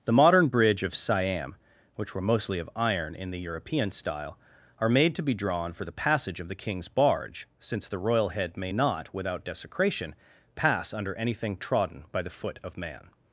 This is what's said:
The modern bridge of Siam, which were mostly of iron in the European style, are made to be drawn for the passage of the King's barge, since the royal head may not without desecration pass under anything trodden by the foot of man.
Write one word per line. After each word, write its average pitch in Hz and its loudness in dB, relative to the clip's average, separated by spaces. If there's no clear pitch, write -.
The 120 2
modern 160 8
bridge 113 4
of 92 -2
Siam, 92 0
which - -8
were 95 -4
mostly 104 0
of 82 -6
iron 90 0
in 90 -8
the 90 -6
European 90 -4
style, 76 -6
are 113 2
made 143 6
to - -4
be 139 0
drawn 87 -2
for 95 -6
the 78 -8
passage 147 0
of 85 -8
the 95 -6
King's 92 -6
barge, - 0
since - -6
the 98 -6
royal 110 2
head 87 -4
may 92 -4
not 104 -2
without 92 -4
desecration 90 -4
pass 123 0
under 101 -6
anything 110 -4
trodden 92 -2
by 92 -2
the 87 -8
foot - -8
of - -10
man. 82 -12